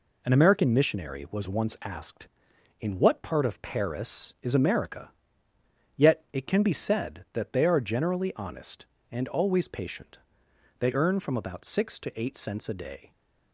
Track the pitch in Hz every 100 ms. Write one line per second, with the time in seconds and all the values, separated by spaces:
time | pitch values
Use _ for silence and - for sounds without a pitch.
0 | _ _ 131 127 170 202 143 117 143 98
1 | 76 69 71 104 98 101 110 - 107 95
2 | - - - _ _ _ _ _ 107 95
3 | 175 302 - 160 131 - - 120 98 76
4 | 120 - - _ 123 135 143 226 92 -
5 | - _ _ _ _ _ _ _ _ -
6 | 151 - _ 135 - 196 202 - - 196
7 | 87 80 - 117 104 127 160 165 101 113
8 | 165 180 190 - 95 64 - - - _
9 | _ 117 127 139 196 185 - - 92 -
10 | - - _ _ _ _ _ _ 123 123
11 | 165 190 - 123 92 90 - - 120 -
12 | - - 120 - - 104 - 92 71 69
13 | - _ _ _ _